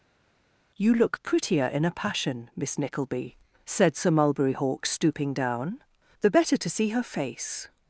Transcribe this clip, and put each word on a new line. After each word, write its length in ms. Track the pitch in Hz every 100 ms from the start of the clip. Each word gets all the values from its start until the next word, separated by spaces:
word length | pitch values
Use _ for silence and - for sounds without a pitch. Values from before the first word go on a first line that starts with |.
| _ _ _ _ _ _ _
'You 200 | - 208
look 260 | 240 226 -
prettier 460 | - 339 - 160 127
in 180 | 143
a 60 | 170
passion, 580 | - 208 170 - 123 120
Miss 240 | - 139 -
Nickleby,' 580 | 147 - 131 127 131 _ _ _
said 320 | - - 180
Sir 140 | - 190
Mulberry 440 | 156 147 143 135
Hawk, 340 | 127 135 - -
stooping 440 | - 160 - 143
down, 520 | 135 127 120 143 254 _ _ _ _
the 100 | 208
better 260 | 330 330 285
to 140 | 170
see 200 | - 214
her 120 | 240
face. 680 | 240 - 135 117 - - - _